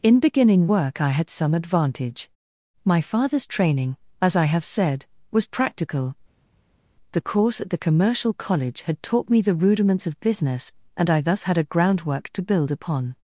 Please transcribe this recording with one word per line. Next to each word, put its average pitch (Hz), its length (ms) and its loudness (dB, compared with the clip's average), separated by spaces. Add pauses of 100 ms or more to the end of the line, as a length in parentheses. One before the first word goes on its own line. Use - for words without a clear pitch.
In 233 160 6
beginning 226 480 4
work 165 360 0
I 143 80 2
had 139 200 0
some 151 240 0
advantage. 160 760 -2 (560)
My 170 160 2
father's 262 440 -2
training, 135 520 -2 (260)
as 185 140 0
I 165 80 2
have 165 180 0
said, 143 440 -2 (260)
was 214 120 0
practical, 147 680 -4 (960)
the 170 100 -2
course 214 400 0
at 220 100 -8
the 170 80 -2
commercial 202 540 2
college 135 500 -4
had 156 200 -6
taught - 260 -2
me 233 140 4
the 190 140 0
rudiments 196 500 2
of 156 140 -6
business, 143 520 -2 (240)
and 175 140 0
I 156 120 2
thus 170 200 0
had 180 160 0
a 160 60 0
groundwork 170 680 -2
to 190 80 -6
build 180 280 0
upon. 131 460 -4 (220)